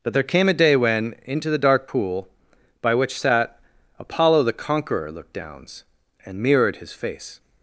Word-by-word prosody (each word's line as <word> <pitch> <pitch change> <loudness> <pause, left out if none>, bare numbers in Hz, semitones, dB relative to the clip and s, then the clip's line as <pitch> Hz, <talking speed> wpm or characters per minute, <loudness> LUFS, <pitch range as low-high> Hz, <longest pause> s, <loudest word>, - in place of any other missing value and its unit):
But 120 - -5
there 135 +1 +2
came 180 +8 +2
a - - +4
day 160 -4 +5
when, 115 -3 0
into 150 +4 -5
the 155 - +1
dark 135 -2 +3
pool 95 -6 -4 0.5
by 115 - +2
which 130 +2 -1
sat, 115 -3 +1 0.4
Apollo 160 -3 +2
the 115 - 0
Conqueror 150 - -4
looked 85 +2 -16
downs - - -14 0.4
and 95 +2 -11
mirrored 135 +1 +3
his - - -14
face. - - -10
135 Hz, 175 wpm, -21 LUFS, 115-150 Hz, 0.5 s, day